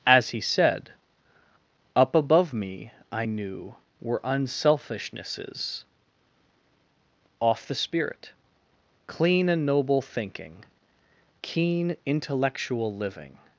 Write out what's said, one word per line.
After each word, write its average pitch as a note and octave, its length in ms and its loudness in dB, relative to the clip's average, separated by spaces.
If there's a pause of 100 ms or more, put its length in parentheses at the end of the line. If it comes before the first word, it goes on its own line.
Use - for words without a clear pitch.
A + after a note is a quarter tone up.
As B2+ 240 6
he A2 120 -6
said: - 500 0 (1040)
"Up C3 200 4
above D#3 400 4
me, G2+ 380 -6 (200)
I A2+ 160 -2
knew, G2+ 500 -6 (260)
were A#2+ 220 -2
unselfishnesses - 1600 -2 (1600)
off A#2 280 2
the C#3 80 -4
spirit, - 560 -6 (760)
clean F3+ 420 2
and E3 160 2
noble C#3 360 2
thinking, F#2+ 640 -10 (760)
keen E3+ 640 -2
intellectual C3 920 -2
living. F#2+ 420 -8 (220)